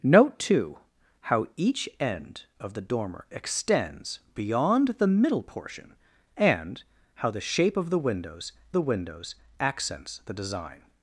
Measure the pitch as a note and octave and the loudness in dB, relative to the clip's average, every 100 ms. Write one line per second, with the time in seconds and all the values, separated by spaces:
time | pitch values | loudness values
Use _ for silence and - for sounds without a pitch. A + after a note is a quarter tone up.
0 | B2+ F#3 C#4+ - - F3 D#2+ C#2+ _ _ | 10 8 8 2 2 2 2 -10 _ _
1 | _ _ - A#2 - - G3+ - - _ | _ _ 0 0 0 0 0 0 -8 _
2 | C3+ F#2 C2 - - _ G2+ G#2+ F#2+ A#2+ | -4 -4 -10 -18 -20 _ -10 -10 -4 -4
3 | G2+ F2 - - - - - F3+ E2 C#2+ | -4 -10 -12 -12 -6 -4 2 0 0 -8
4 | - - _ - G#2 A#2 D3+ A#3+ C4+ A3+ | -12 -14 _ -6 -2 2 2 4 2 2
5 | G3 G3 D4+ G3 - - - - - _ | 2 4 4 2 -4 -12 -12 -16 -18 _
6 | _ _ _ - G3+ F#2 D#2+ C3 _ _ | _ _ _ 2 2 2 -4 -12 _ _
7 | _ - A#2+ G#2 - - F3+ G3 E3+ F3 | _ -4 -4 -2 -4 2 2 0 -2 0
8 | C3+ F#2+ E2+ E2 - - _ F#3 C#3+ G#2+ | 0 -2 -6 -12 -14 -16 _ -2 0 -2
9 | E2+ D#2+ F2 - _ _ C3+ - - - | -4 -12 -14 -16 _ _ -4 -4 -10 -10
10 | - - - F#2+ G2 F#2+ D#2 C#2 _ _ | -14 -16 -10 -8 -6 -6 -8 -14 _ _